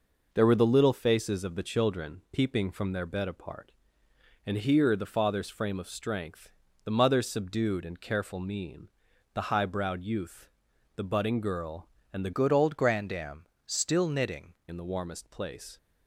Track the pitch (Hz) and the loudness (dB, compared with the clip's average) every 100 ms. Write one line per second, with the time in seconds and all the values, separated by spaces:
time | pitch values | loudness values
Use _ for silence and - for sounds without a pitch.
0 | _ _ _ - 113 113 117 131 139 120 | _ _ _ 4 6 8 6 8 6 4
1 | 120 113 - 98 95 85 - 117 110 90 | 2 2 2 -4 -4 -6 -2 0 0 -2
2 | 78 87 _ - 131 113 95 - 98 92 | -10 -12 _ -2 0 0 -2 -2 -4 -2
3 | 87 101 95 85 - - - _ _ _ | -4 -4 -4 -6 -12 -14 -16 _ _ _
4 | _ _ _ _ - 104 110 147 139 104 | _ _ _ _ -4 -2 4 4 4 2
5 | 101 117 107 101 - - 107 95 87 - | 0 2 2 0 -4 -4 -2 -2 -6 -8
6 | - 101 82 - - _ _ _ - 110 | -4 -4 -6 -14 -20 _ _ _ -4 4
7 | 131 131 120 113 92 110 110 95 82 87 | 6 4 2 -6 -4 -2 0 0 -4 -12
8 | - 107 - 92 92 101 85 - - _ | -2 -2 -2 -6 -6 -6 -8 -12 -20 _
9 | _ _ _ - - 107 98 101 95 90 | _ _ _ -8 0 0 0 -2 -2 -4
10 | 92 110 87 - - _ _ _ _ - | -4 -4 -6 -12 -20 _ _ _ _ -10
11 | 98 104 107 117 107 87 82 82 - _ | -2 0 0 0 -2 -4 -6 -10 -16 _
12 | _ 95 95 90 135 143 151 151 127 110 | _ -6 -4 0 4 4 2 2 0 0
13 | 101 92 73 76 _ _ - - - 165 | -4 -8 -8 -14 _ _ -8 -6 0 0
14 | 175 139 123 78 85 _ - 87 87 92 | 0 0 -2 -4 -12 _ -12 -10 -4 -4
15 | 87 85 - - 90 64 - - _ _ | -4 -10 -16 -8 -8 -8 -16 -20 _ _